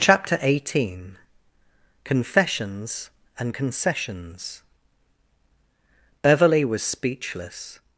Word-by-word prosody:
CHAPTER 195 -3 +5
eighteen 130 - -1 0.9
CONFESSIONS 115 - 0 0.3
AND 120 -2 -5
CONCESSIONS 115 - -4 1.6
Beverly 150 +1 +6
was 110 -4 -2
speechless. 125 -9 -6
125 Hz, 60 wpm, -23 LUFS, 100-145 Hz, 1.6 s, Beverly